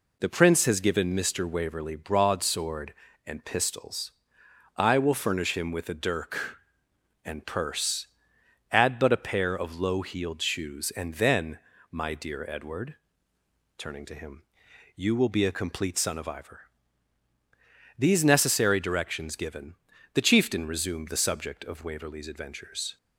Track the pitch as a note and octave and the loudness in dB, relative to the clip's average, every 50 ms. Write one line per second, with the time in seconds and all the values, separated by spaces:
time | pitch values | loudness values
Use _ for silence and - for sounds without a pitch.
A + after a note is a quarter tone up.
0 | _ _ _ _ - F#2 - - E3+ F3 E3+ - - C3 G#2+ F#2 G2 G#2 F2+ G#2 | _ _ _ _ -4 -4 6 8 8 8 8 6 4 2 2 4 4 2 4 4
1 | F#2 F2+ F#2 F#2+ F2+ - - - F2+ E2+ D#2+ E2+ E2+ D#2+ D#2 E2 D#2 D#2 D#2+ D#2 | 0 2 0 0 0 -2 -2 -2 -4 -2 -2 -2 -2 -2 -4 -6 -6 -6 -8 -10
2 | - - G2+ G2+ G2+ G2+ G2 F#2 - - - F#2+ E2 D#2+ D#2 D#2 D2 D2 - _ | -2 2 4 6 6 6 4 2 0 -2 -2 -2 -4 -4 -6 -6 -8 -10 -14 _
3 | - - _ _ _ - D2+ D2+ _ - - F2+ - - - - - - - - | -20 -20 _ _ _ -12 -12 -12 _ -6 -4 -2 -2 -2 -4 -8 -14 -10 -10 -10
4 | - - _ _ _ _ _ _ - - - _ _ _ _ - F#2+ A2 B2+ C3+ | -10 -10 _ _ _ _ _ _ -20 -20 -20 _ _ _ _ 2 4 6 6 6
5 | C3+ C#3+ C#3 - - A2 F#2+ F#2 F2 - - F#2 E2+ E2+ E2+ E2 - - E2+ D#2 | 4 4 2 2 0 0 0 2 0 -2 -2 -2 -4 -2 -4 -4 -6 -6 -8 -4
6 | - F#2+ F2 E2 - _ - - - - - _ _ _ _ _ _ _ _ _ | -2 -2 -2 -2 -6 _ -8 -6 -6 -8 -10 _ _ _ _ _ _ _ _ _
7 | _ _ _ _ _ E2+ D#2 D2+ - - - F#2 E2 D2 - - - - - - | _ _ _ _ _ -12 -12 -12 -12 -6 -4 -4 -4 -4 -4 -4 -4 -2 -4 -4
8 | - _ _ _ _ _ _ _ _ _ _ _ _ _ - A2 A#2+ C3 B2+ A#2 | -8 _ _ _ _ _ _ _ _ _ _ _ _ _ 4 4 4 4 4 2
9 | C3+ B2+ A#2+ - - - - G2 F#2 F2+ F#2 F2 F2 E2 D#2+ E2+ F#2 F#2 F#2 F#2+ | 4 4 4 2 0 -2 0 0 0 0 0 -2 -4 -6 -4 -2 -2 0 0 -2
10 | F#2 - - F#2 F2 E2+ E2 D#2 - - - F#2+ D#2+ D2 C#2+ C#2+ D2+ - - G2+ | -4 -6 -6 -6 -6 -6 -6 -4 -4 -4 -4 -4 -6 -10 -8 -8 -8 -8 -6 -6
11 | F2+ E2+ D#2+ E2 A2 C3 C#3 - E2+ D#2+ D#2 - _ _ _ _ - _ - E2 | -8 -8 -2 0 2 2 2 2 -2 -4 -10 -14 _ _ _ _ -20 _ -8 -6
12 | D#2 D#2 D#2 D2+ - D#2+ D2 C#2 D#2 D2+ D2+ D2 D2 D2+ D#2 F2 A#2 D3 D3+ _ | -4 -4 -6 -6 -8 -10 -8 -8 -8 -8 -10 -10 -10 -10 -10 -10 -10 -10 -12 _
13 | _ _ _ _ _ _ _ _ _ _ _ _ _ _ _ - - D#2 C#2+ D2 | _ _ _ _ _ _ _ _ _ _ _ _ _ _ _ -14 -12 -10 -10 -10
14 | C#2+ - D2+ C#2+ D#2+ D2+ C#2 D2+ _ _ _ _ _ _ - - - _ _ - | -12 -14 -14 -12 -12 -14 -14 -16 _ _ _ _ _ _ -20 -20 -20 _ _ -2
15 | F2+ G#2+ A2+ A#2+ B2+ A#2 G2+ G#2 G2+ F#2+ F#2 - G2+ E2+ - - G2 F#2 F2 - | 0 0 4 4 2 2 4 2 2 2 0 -2 -6 -6 -2 -2 -4 -2 -2 -2
16 | - G2 D#2+ D#2+ D2+ D#2+ D2 C#2 C#2 - - - - _ _ _ _ _ _ _ | -2 -2 -4 -6 -6 -8 -8 -8 -14 -18 -20 -20 -20 _ _ _ _ _ _ _
17 | _ _ _ _ _ _ _ _ _ _ _ _ _ _ _ _ - - _ - | _ _ _ _ _ _ _ _ _ _ _ _ _ _ _ _ -20 -20 _ 2
18 | B2+ E3 G3 F3 D#3 D3 C#3+ C#3 - C3 - - A#2 G2+ G2 G2 F2+ F2+ F2 F2 | 4 4 4 6 8 8 8 8 6 2 2 4 4 4 4 2 2 0 -2 -2
19 | E2 - - - D#2+ D#2 - - F2 D#2+ - - - - F2 _ _ _ _ - | -2 -4 -6 -8 -8 -8 -8 -8 -8 -8 -8 -10 -14 -14 -18 _ _ _ _ -20
20 | - _ _ C#3 - - A#3+ A3+ - - - F2 D#2+ D#2 E2 D#2+ D#2+ F#2 E2+ D#2+ | -20 _ _ 2 4 8 6 6 6 4 -2 -4 -4 -2 -4 -2 -2 -4 -4 -6
21 | D#2 D#2 D#2+ - - F#2+ F2 D2+ - D#2 C#2 _ - - F2+ - - E2 D#2 D#2 | -8 -6 -2 -2 0 0 -2 -4 -6 -10 -10 _ -12 -12 -12 -8 -8 -8 -8 -8
22 | D#2+ D#2 D2+ D#2 D2 D#2+ D2+ - D2+ C#2+ C#2+ - - - - - - - - _ | -10 -10 -12 -10 -12 -12 -10 -10 -12 -12 -12 -16 -16 -12 -10 -8 -8 -8 -10 _
23 | _ _ _ | _ _ _